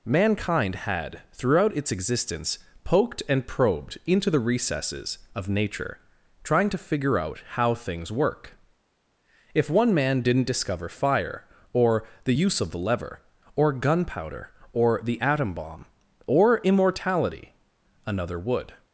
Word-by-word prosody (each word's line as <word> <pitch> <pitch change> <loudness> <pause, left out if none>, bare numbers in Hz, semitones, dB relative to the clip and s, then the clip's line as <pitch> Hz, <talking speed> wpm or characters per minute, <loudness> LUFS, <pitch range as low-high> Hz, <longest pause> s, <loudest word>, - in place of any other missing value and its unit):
Mankind 170 - +2
had, 100 - -5
throughout 170 +11 +3
its 145 -1 -2
existence, 115 +6 -2 0.3
poked 210 +7 +2
and 135 -2 +2
probed 75 -2 -1
into 195 +3 +3
the 150 - +4
recesses 125 +1 -2 0.2
of 100 - -6
nature, 100 +1 -3 0.4
trying 190 +7 +3
to 190 - -2
figure 140 -5 0
out - - -7
how 120 -1 +2
things 85 -8 -8
work. - - -2 1.0
If 150 -1 +2
one 215 +7 +5
man 135 -5 +2
didn't 125 +1 +3
discover 90 -9 -2
fire, 140 -1 -1 0.2
or 115 -2 +3 0.2
the 130 - +2
use 175 - +2
of 95 - -4
the 85 - -8
lever, 90 - -3 0.3
or 150 0 +4
gunpowder, 140 - -2 0.2
or 115 -1 +2
the 115 0 -3
atom 140 -5 +1
bomb, 80 -1 -11 0.4
or 220 +8 +6
immortality, 185 -2 +1 0.5
another 90 -4 -4
would. 125 +8 -3
130 Hz, 135 wpm, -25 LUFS, 110-170 Hz, 1.0 s, or